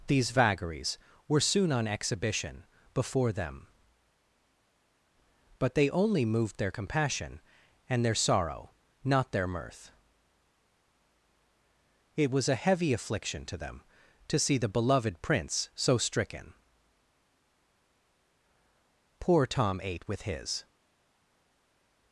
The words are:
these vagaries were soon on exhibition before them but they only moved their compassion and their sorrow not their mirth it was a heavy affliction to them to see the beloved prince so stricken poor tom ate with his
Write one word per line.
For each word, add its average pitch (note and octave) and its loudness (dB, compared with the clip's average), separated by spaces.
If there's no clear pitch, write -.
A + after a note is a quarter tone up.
these C3 2
vagaries F2+ 2
were D3 4
soon F#3+ 2
on A#2+ 0
exhibition F#2+ -4
before B2+ 0
them D2 -6
but C3 0
they C#3+ 4
only F#3 2
moved A2 0
their G2 -2
compassion - -4
and A#2+ 2
their A2+ 2
sorrow E2 0
not C3 0
their F#2+ 0
mirth E2+ -8
it C#3+ 2
was C3 0
a C3+ 2
heavy F3 2
affliction G2 -4
to F#2 -8
them C2+ -12
to D#3 2
see C#3+ 2
the A#2 0
beloved A#2 0
prince - -2
so C3 2
stricken - -4
poor E3 4
tom G2 0
ate F#2 -8
with G2+ -6
his C#2 -8